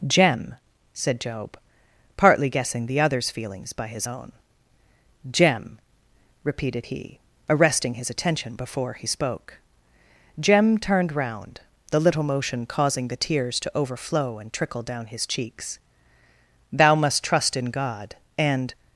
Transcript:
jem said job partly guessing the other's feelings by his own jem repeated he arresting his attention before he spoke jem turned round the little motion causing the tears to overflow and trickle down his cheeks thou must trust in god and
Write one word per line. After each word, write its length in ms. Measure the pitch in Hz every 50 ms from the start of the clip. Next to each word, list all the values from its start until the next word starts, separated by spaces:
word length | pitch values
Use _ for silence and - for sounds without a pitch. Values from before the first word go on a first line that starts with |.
| -
jem 500 | 139 - 180 190 175 127 110 - - - _ _ _ _ _ _ _ _
said 240 | - - 147 127 117
job 380 | - 123 113 110 104 - - - _ _ _ _ _ _ _ _ _ _ _
partly 320 | - 196 196 147 - 143 135
guessing 380 | - 139 123 - - 123 117
the 120 | 117 131 143
other's 300 | 151 151 135 123 117 -
feelings 420 | - 117 110 104 98 95 - -
by 140 | - - 113
his 220 | 110 113 107 -
own 260 | 120 123 127 - - - _ _ _ _ _ _ _ _ _ _ _ _ _ _ _ _ _ - 131
jem 500 | 123 - 175 156 123 110 - 90 - - _ _ _ _ _ _ _ _ _ _ _ _ _
repeated 420 | 147 139 - 139 131 123 120 -
he 340 | - 131 143 - - - _ _ _ _ _ _ -
arresting 460 | 151 143 165 156 - - - 127 120
his 160 | 113 123 -
attention 440 | 120 - - 180 160 - - 113 120
before 380 | - 123 - - 139 127 123 117
he 140 | - -
spoke 520 | 113 - _ 156 127 110 - _ - - - _ _ _ _ _ _ _ _ _ _ _ _ _ _ _ -
jem 380 | 151 - 202 202 214 220 226
turned 360 | 214 - - 202 185 180 165 147
round 480 | 147 135 120 110 104 98 - - - _ _ _ _ _ -
the 80 | - 151
little 240 | 160 175 160 160 151
motion 440 | 143 139 139 135 - - 120 117
causing 400 | - - - 143 139 - 131 127
the 100 | 120 123
tears 420 | - - - 160 143 123 123 120 -
to 100 | - - -
overflow 640 | 147 143 127 127 - - - 170 156 139 123 113
and 160 | 107 107 110 -
trickle 300 | - - - - 120 113
down 240 | - 123 117 113
his 180 | 107 - 113 -
cheeks 540 | - - - 123 110 _ - - - - - _ _ _ _ _ _ _ _ _ _ _ _ _ _ _ _ _ _
thou 220 | - 143 156 151 156
must 300 | 156 151 143 - - -
trust 340 | - - 151 - - -
in 140 | 131 123 123
god 440 | 117 139 139 127 113 101 104 - - _ _ _ _
and 380 | - 156 147 139 131 127 123 - _ _ _ _